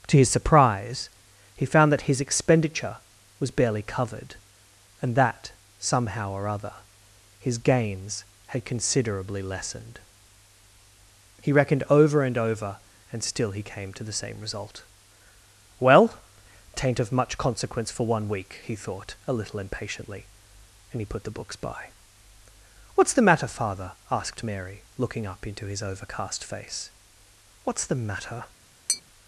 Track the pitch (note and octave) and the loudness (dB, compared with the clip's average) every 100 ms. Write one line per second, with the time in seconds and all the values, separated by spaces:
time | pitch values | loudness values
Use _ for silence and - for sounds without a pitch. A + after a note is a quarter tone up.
0 | - D3 B2 - - D#3 B2+ G2 A2 B2+ | 6 6 6 4 6 6 6 2 -8 -10
1 | - - - - - - C3+ D#3+ D3+ C#3+ | -12 -18 -20 -20 -20 -6 2 6 6 4
2 | - C3 C#3 - - E3 D#3 - G2 A2 | 2 -2 0 -2 4 4 4 -4 -8 -12
3 | - _ _ - C3 - A#2+ G#2+ G#2 - | -20 _ _ -6 -4 2 0 0 -4 -4
4 | B2 G#2+ B2+ - - _ - _ _ - | -4 -6 -14 -20 -20 _ -20 _ _ -6
5 | B2+ A#2+ B2 - - - _ _ - B2+ | -2 2 2 0 -16 -20 _ _ -2 0
6 | A#2 A2 G2+ G2 G2+ G#2 G#2 - - - | 0 -6 -6 -6 -4 -6 -8 -14 -20 -20
7 | - - - - C3 A#2 C3 C3 G#2+ F#2+ | -20 -20 -20 -8 -6 0 2 2 0 -6
8 | G2+ - - _ - B2+ - A#2+ - C#3 | -10 -12 -12 _ -8 -8 -6 -4 0 0
9 | A2 G2 F#2+ G2 F#2+ F#2 - - A2+ A#2 | 0 -4 -6 -8 -6 -8 -8 -12 -16 -20
10 | - - - - _ _ - - - - | -20 -20 -20 -20 _ _ -20 -20 -20 -20
11 | - _ _ - - C#3+ C#3 C#3 - D3 | -20 _ _ -6 2 4 4 0 4 6
12 | D#3 D3 C3 A#2+ A2+ G#2+ G#2 G2 - - | 8 4 0 0 -2 -2 -6 -12 -20 -20
13 | - A2+ - - A2 G2 G#2 - G2 G2 | -12 -8 -6 -2 -2 -4 -10 -12 -12 -10
14 | A2 G2+ G#2+ G#2 G#2+ G#2+ G2+ - - - | -8 -8 -8 -10 -10 -10 -12 -16 -20 -20
15 | _ _ - - - _ _ - B2+ D3 | _ _ -20 -20 -20 _ _ 2 10 10
16 | A3+ - - - - - - - C3 A#2+ | 10 2 -20 -20 -20 -20 -16 -4 -2 0
17 | A#2 B2+ B2 - C#3 - C3 - A2 - | 0 0 -2 -2 -2 -2 -6 -6 -8 -4
18 | A2+ A2+ G#2 G2+ F#2 - - G#2+ - F#2+ | 0 0 0 -6 -6 -16 -10 -8 -8 -10
19 | - - - B2 G2 G#2 F#2+ - G#2+ - | -12 -12 -4 -4 -4 -8 -8 -8 -8 -10
20 | - G2 - - - - - - - B2 | -12 -16 -18 -20 -20 -20 -20 -20 -12 -8
21 | G#2 A2 - G#2+ - - - - - - | -8 -8 -10 -12 -14 -10 -10 -10 -16 -20
22 | - - - - - - - - - - | -20 -20 -20 -20 -20 -20 -20 -20 -4 2
23 | - - G#3 D#3+ C3+ - A2+ F#2+ F#2 - | 4 6 6 6 2 -4 -4 -4 -10 -14
24 | - A#2 - - A2+ G2 F2+ G2+ - - | -6 -4 -4 -8 -8 -8 -10 -16 -18 -6
25 | A#2+ B2+ G#2 F#2 A2 G2+ G2+ G2+ G2+ F#2+ | -6 -4 -8 -10 -12 -10 -8 -6 -8 -8
26 | G#2 - G2+ - - G#2 - - - - | -10 -10 -8 -10 -10 -14 -12 -12 -14 -20
27 | _ _ - - _ - - - - C#3 | _ _ -20 -20 _ -10 -8 -6 -4 -4
28 | A2 F#2+ - A#2+ - _ - _ - - | -4 -6 -10 -12 -14 _ -20 _ -4 -4
29 | - - | -6 -20